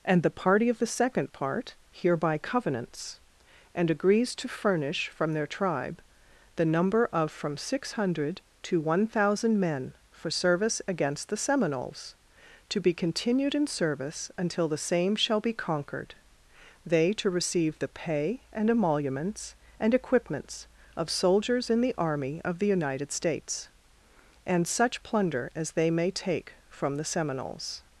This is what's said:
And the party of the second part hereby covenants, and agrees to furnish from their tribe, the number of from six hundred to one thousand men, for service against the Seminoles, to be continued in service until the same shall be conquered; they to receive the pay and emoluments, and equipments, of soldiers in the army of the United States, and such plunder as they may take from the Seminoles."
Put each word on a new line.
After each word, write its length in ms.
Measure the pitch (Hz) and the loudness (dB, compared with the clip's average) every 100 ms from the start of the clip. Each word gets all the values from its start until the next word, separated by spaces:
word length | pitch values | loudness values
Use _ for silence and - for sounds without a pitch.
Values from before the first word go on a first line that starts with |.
And 200 | - 180 | 4 4
the 80 | 156 | 4
party 360 | - - 202 233 | 2 4 6 4
of 120 | 226 | 2
the 80 | 226 | -2
second 440 | - 247 196 139 | 0 0 0 -4
part 440 | - 135 135 - - - | -4 -2 -2 -6 -16 -20
hereby 460 | - 175 170 165 156 | 0 2 4 2 0
covenants, 800 | - 247 190 123 120 - - - _ _ _ - - | 0 0 0 -4 -6 -12 -14 -16 _ _ _ -20 -10
and 160 | - 170 | -2 0
agrees 440 | 156 185 214 247 | 2 4 4 2
to 120 | - 254 | -6 -10
furnish 640 | - 214 175 139 170 - | -2 0 0 0 -4 -6
from 240 | - 160 | -4 -2
their 140 | 156 147 | -2 -4
tribe, 540 | - 196 143 127 165 - _ - - - | -2 -2 -2 -6 -10 -18 _ -20 -20 -12
the 100 | - | 0
number 420 | 165 156 190 220 233 | 2 4 4 2 2
of 180 | 165 156 | 0 -2
from 240 | - 151 | -4 -6
six 380 | 143 - 277 - | -6 -4 -4 -4
hundred 480 | - 196 160 147 190 _ _ | -2 -2 0 -4 -6 _ _
to 160 | - 175 | -2 0
one 260 | 156 170 | 2 2
thousand 540 | 220 226 202 208 226 214 | 2 2 2 2 2 2
men, 340 | 175 143 127 - _ | 2 -2 -6 -12 _
for 200 | - 170 | -10 -6
service 500 | - 180 175 226 - - | 0 2 2 0 -2 -4
against 420 | 165 143 147 - | -2 -2 -2 -6
the 80 | 214 | -4
Seminoles, 800 | - 277 175 131 - - - - _ - - - _ | 0 2 2 0 -6 -10 -18 -20 _ -20 -20 -20 _
to 120 | 208 | 0
be 120 | 180 | 2
continued 600 | 170 170 - 240 254 277 | 2 -2 -2 0 2 2
in 140 | 294 294 | 0 -2
service 640 | - 165 143 135 - - - | 0 -2 -2 -6 -8 -12 -4
until 300 | 175 - 165 | -4 0 0
the 100 | 151 | -2
same 380 | - 175 185 | 0 2 2
shall 240 | 214 - 214 | 0 2 2
be 140 | 233 | 0
conquered; 600 | 226 - 151 143 135 - - _ _ _ - - - | -4 -4 -4 -4 -10 -10 -18 _ _ _ -20 -20 -20
they 300 | 170 165 170 | 0 4 4
to 160 | 214 202 | 2 0
receive 480 | 175 - 180 156 - | 0 0 0 0 -2
the 120 | 135 | -8
pay 520 | - 170 147 156 247 - | -6 -4 -2 -2 -4 -8
and 200 | 220 220 | 0 2
emoluments, 840 | 233 180 147 139 135 175 214 - - - - | 4 4 2 0 -2 -4 -6 -14 -16 -20 0
and 140 | 220 | 2
equipments, 760 | 247 - 240 - 147 - - - - - - | 2 4 0 2 -8 -8 -14 -16 -20 -14 -8
of 140 | 156 | -4
soldiers 580 | - 180 196 214 247 247 | 2 4 4 2 -2 2
in 120 | 226 | 2
the 140 | 254 | 2
army 460 | - 165 147 135 160 | 0 0 0 -4 -4
of 140 | - 175 | -6 0
the 100 | 208 | 2
United 440 | 185 147 135 143 | 2 0 -2 -4
States, 580 | - 175 139 - - - _ _ _ _ - - - - | -2 -2 -2 -6 -10 -10 _ _ _ _ -20 -20 -14 -2
and 200 | 175 175 | 0 0
such 360 | - 240 - | 2 0 0
plunder 480 | - 220 185 135 127 | -4 0 0 -2 -4
as 200 | 156 160 | -6 -4
they 180 | - 165 | 0 2
may 180 | 165 175 | 2 0
take 440 | - 196 147 - - - | -2 -4 -4 -4 -20 -20
from 280 | - 147 143 | -4 -2 -2
the 80 | |
Seminoles." 760 | 156 180 151 131 113 - - - - _ | -4 -2 -2 -4 -8 -10 -10 -12 -16 _